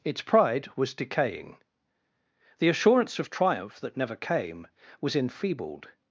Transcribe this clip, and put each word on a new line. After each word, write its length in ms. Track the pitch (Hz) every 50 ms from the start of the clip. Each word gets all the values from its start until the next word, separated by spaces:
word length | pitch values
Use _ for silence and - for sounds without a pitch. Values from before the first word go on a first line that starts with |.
| _
Its 200 | 160 135 - -
pride 440 | - - 220 196 120 117 143 139 - -
was 200 | - 135 131 -
decaying. 640 | - 135 123 - - 139 117 87 78 76 73 - _ _ _ _ _ _ _ _ _ _ _ _ _ _ _ _ _ _ _ _ _
The 100 | 160 170
assurance 500 | 160 - - 208 247 254 226 - - -
of 120 | 147 -
triumph 480 | - - 180 185 143 95 90 107 - -
that 160 | - 120 _
never 200 | 131 131 117 113
came 500 | - - - 175 147 95 82 82 85 82 - _ _ - - - _
was 140 | - 143 -
enfeebled. 760 | 147 127 120 - - - 196 165 120 87 78 76 71 - - _ _ _ _